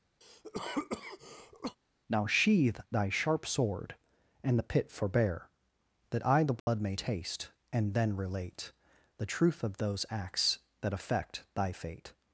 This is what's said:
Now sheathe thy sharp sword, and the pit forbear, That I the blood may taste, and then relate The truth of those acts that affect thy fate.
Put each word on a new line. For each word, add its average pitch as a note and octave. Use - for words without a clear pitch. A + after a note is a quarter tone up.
Now G#2+
sheathe D3+
thy G#2
sharp -
sword, -
and B2
the A2+
pit -
forbear, G2+
That -
I D3
the C#3
blood A2+
may G2
taste, -
and G#2
then A2
relate F#2+
The A2
truth -
of G2+
those G2+
acts -
that G2+
affect -
thy F#2+
fate. -